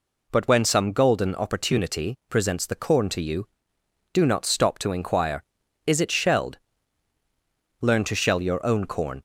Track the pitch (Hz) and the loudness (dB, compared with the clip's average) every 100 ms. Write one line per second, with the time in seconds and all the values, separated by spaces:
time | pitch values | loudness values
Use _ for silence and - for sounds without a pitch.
0 | _ _ _ 117 - 120 110 107 101 101 | _ _ _ 0 4 4 4 2 0 2
1 | 131 113 95 92 107 101 - 123 87 - | 4 4 0 -2 -4 -4 0 0 0 -4
2 | 80 127 _ 117 98 90 - - - 147 | -6 -8 _ -2 0 -4 -6 -8 0 2
3 | 101 - 78 82 - _ _ _ _ _ | 2 -4 -4 -4 -6 _ _ _ _ _
4 | _ - 151 101 - - 107 - 104 90 | _ 0 2 2 -2 0 0 0 -4 -4
5 | 87 92 80 73 _ _ _ _ - 156 | -2 0 0 -4 _ _ _ _ -2 0
6 | 170 - 185 131 64 - _ _ _ _ | 0 0 2 0 -2 -12 _ _ _ _
7 | _ _ _ _ _ _ _ _ 120 113 | _ _ _ _ _ _ _ _ 0 2
8 | 104 104 - 92 90 90 120 110 95 - | 0 -2 0 0 0 -2 0 -2 -2 -6
9 | 76 65 | -6 -6